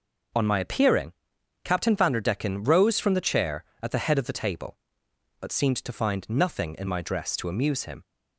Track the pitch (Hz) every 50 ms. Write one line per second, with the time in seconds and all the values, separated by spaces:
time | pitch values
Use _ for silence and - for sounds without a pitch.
0 | _ _ _ _ _ _ _ 120 107 107 104 98 92 _ - - 269 269 160 95
1 | 69 78 - _ _ _ _ _ _ _ _ _ _ - 180 185 - 233 214 -
2 | 190 160 131 113 101 117 101 - - 101 95 101 104 127 160 180 196 226 226 -
3 | - 202 190 185 - - - 123 92 78 73 76 - _ _ _ - 117 - 120
4 | - - 151 139 120 - 127 - - 104 87 - - - _ _ _ _ _ _
5 | _ _ _ _ _ _ _ _ - 90 - - 143 135 127 - _ - - -
6 | 113 104 98 98 - - 113 135 175 180 - - 90 78 80 - 98 95 92 87
7 | 87 - 98 82 80 - - - - 87 87 107 139 151 139 - - - 69 -
8 | - _ _ _ _ _ _